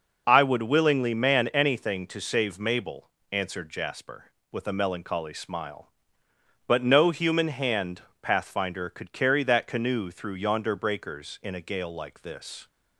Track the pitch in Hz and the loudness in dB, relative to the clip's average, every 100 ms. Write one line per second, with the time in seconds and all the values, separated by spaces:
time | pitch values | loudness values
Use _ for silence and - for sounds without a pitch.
0 | _ _ - 131 139 123 113 151 156 139 | _ _ 6 8 8 2 2 4 4 4
1 | 123 113 131 135 120 143 147 120 110 95 | 2 2 4 4 2 2 0 0 -2 -4
2 | 90 104 - 120 107 87 107 123 87 69 | -6 -8 -2 0 0 -2 -2 -2 -4 -12
3 | _ _ _ 101 92 98 80 90 78 - | _ _ _ -4 -4 -6 -8 -6 -6 -6
4 | - 55 - _ _ 104 - 98 98 87 | -16 -18 -20 _ _ -8 -4 0 0 -2
5 | 85 87 80 - - 87 76 73 - _ | -4 -6 -6 -12 -8 -8 -8 -14 -20 _
6 | _ _ _ _ _ _ - 123 123 139 | _ _ _ _ _ _ 0 2 6 6
7 | 170 165 165 165 160 131 131 110 90 87 | 6 2 0 0 -2 -2 -2 0 -2 -8
8 | - _ - 98 - 101 92 90 87 - | -16 _ 0 0 0 -4 -4 -4 -8 -10
9 | 101 - 131 143 127 120 - 120 120 123 | -16 0 2 2 4 2 2 -4 0 -2
10 | 90 - 107 92 104 110 107 98 107 104 | -4 -8 -8 -4 0 0 0 -2 -2 -2
11 | - 73 76 - 104 92 82 95 85 82 | -6 -12 -12 -10 -8 -8 -6 -6 -4 -8
12 | 76 - 85 71 - - - _ _ | -10 -12 -12 -12 -12 -16 -18 _ _